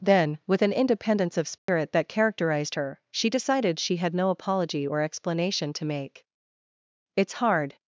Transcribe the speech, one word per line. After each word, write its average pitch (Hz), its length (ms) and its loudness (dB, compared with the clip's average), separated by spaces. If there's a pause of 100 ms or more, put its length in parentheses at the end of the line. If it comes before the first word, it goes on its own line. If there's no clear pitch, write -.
Then, 180 460 4
with 190 160 2
an 202 100 2
independence 214 640 0
of 160 100 -2
spirit - 440 -2
that 160 180 0
characterized 165 680 0
her, 143 280 -6 (100)
she - 160 -2
decided 240 500 0
she 180 200 -2
had 170 160 -2
no 185 160 2
apology 175 580 -2
or 151 160 -2
explanation 165 720 -2
to - 100 -8
make. 143 400 -6 (920)
"It's - 180 0
hard 165 440 0 (200)